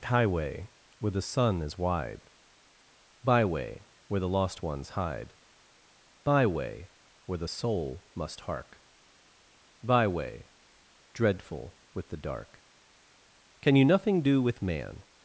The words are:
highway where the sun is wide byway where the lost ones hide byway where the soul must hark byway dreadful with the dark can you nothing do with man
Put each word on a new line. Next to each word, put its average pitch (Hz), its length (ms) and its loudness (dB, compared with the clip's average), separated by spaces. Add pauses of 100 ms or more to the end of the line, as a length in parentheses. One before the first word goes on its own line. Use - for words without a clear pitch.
highway 92 640 0 (300)
where 107 120 -2
the 95 100 -2
sun 104 400 0
is 76 160 -6
wide 80 440 -4 (1000)
byway 87 640 0 (220)
where 101 120 -2
the 92 100 0
lost 95 320 0
ones 71 280 -4
hide 69 460 -6 (880)
byway 87 640 0 (360)
where 90 120 -4
the 82 100 -4
soul 85 580 -4 (100)
must - 260 -8
hark - 420 -10 (1000)
byway 90 680 0 (640)
dreadful 92 680 -2 (160)
with 90 140 -8
the 87 80 -10
dark 67 460 -10 (1000)
can 139 140 6
you 135 80 8
nothing 190 380 4
do 135 200 4
with 120 200 -2
man 73 400 -4 (220)